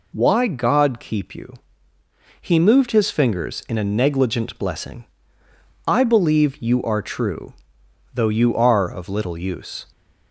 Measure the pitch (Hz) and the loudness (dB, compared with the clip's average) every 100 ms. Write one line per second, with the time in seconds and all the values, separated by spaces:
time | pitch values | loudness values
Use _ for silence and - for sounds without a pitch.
0 | _ 107 120 214 240 135 120 147 147 120 | _ 0 2 2 -2 -2 0 2 0 -2
1 | - 107 92 - - 123 _ _ _ _ | -6 -6 -6 -12 -14 -18 _ _ _ _
2 | _ _ _ _ - 165 180 262 247 220 | _ _ _ _ 0 4 6 4 4 2
3 | 196 - 127 90 69 - - 113 101 104 | 0 0 0 0 -6 -8 -6 -2 0 2
4 | 139 139 123 117 113 - 95 82 - 67 | 2 2 0 0 -6 -6 -6 -6 -10 -14
5 | - _ _ _ _ _ _ _ - 190 | -18 _ _ _ _ _ _ _ -2 0
6 | 254 226 165 156 147 - 117 123 - 107 | 2 2 4 2 2 0 -2 0 0 -4
7 | - - 113 82 - - _ _ _ _ | -4 -4 -4 -4 -12 -18 _ _ _ _
8 | _ 123 113 107 120 107 123 107 90 90 | _ -2 0 2 2 4 2 4 0 -6
9 | 87 101 92 85 92 85 - - - _ | -6 -4 -4 -6 -6 -6 -10 -16 -18 _
10 | _ _ _ | _ _ _